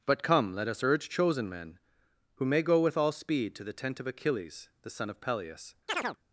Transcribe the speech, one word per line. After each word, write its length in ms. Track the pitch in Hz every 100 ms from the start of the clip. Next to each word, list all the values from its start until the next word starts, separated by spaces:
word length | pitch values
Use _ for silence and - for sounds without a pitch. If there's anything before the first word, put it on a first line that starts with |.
But 180 | - 139
come, 300 | - 165 101
let 140 | 92 107
us 160 | 110
urge 260 | 131 151 -
chosen 400 | - 175 139 104
men, 300 | 90 82 85 _ _ _ _ _
who 100 | _
may 180 | 131 147
go 160 | 160 165
with 180 | 165 156
all 140 | 151
speed 440 | 151 - 147 104
to 80 | -
the 100 | 101
tent 260 | - 131 131
of 80 | 127
Achilles, 640 | - 156 120 82 - - _
the 80 | -
son 200 | - 104
of 120 | -
Peleus. 540 | - 113 82 78 - _ - 359 247 - _